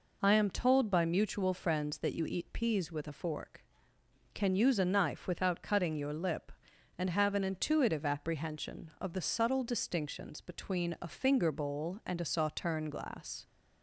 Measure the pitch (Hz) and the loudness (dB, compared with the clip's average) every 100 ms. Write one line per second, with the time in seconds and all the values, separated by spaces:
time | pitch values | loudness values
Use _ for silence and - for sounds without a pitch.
0 | _ _ 196 214 208 - 247 262 220 185 | _ _ 4 4 4 2 4 4 4 2
1 | 165 175 214 - 185 185 180 156 147 - | 4 2 2 0 0 0 0 0 0 -2
2 | 156 - 160 180 - - 233 208 160 156 | -2 0 -2 -2 -4 -2 0 0 0 -6
3 | 147 - 170 151 - - _ _ _ _ | -6 -6 -4 -4 -8 -16 _ _ _ _
4 | _ _ _ - 196 185 254 214 180 196 | _ _ _ -2 2 4 4 4 2 4
5 | 160 110 - 180 185 170 - 208 175 156 | 2 -2 -4 0 0 -2 0 0 2 0
6 | 143 151 180 139 - - - - _ - | -2 -2 -2 -2 -6 -18 -20 -20 _ -4
7 | 185 175 202 196 190 190 - 311 240 156 | -2 2 2 2 0 -2 0 4 4 2
8 | 151 147 - 156 156 151 - - 165 - | 0 -2 -2 -2 -4 -6 -8 -10 -12 -8
9 | 175 175 - - 233 262 240 240 - 170 | -4 -4 -4 0 2 2 0 -4 -2 -2
10 | 147 - - - - - - 185 175 - | -4 -6 -10 -10 -12 -12 -4 -2 0 -4
11 | 165 - 269 269 170 151 143 143 160 196 | -8 -2 2 4 2 0 -4 -2 -4 -6
12 | - 175 165 - 156 - 175 160 156 143 | -6 -4 -2 0 0 0 -2 -2 -2 -6
13 | - - - - - _ _ _ | -8 -10 -12 -14 -14 _ _ _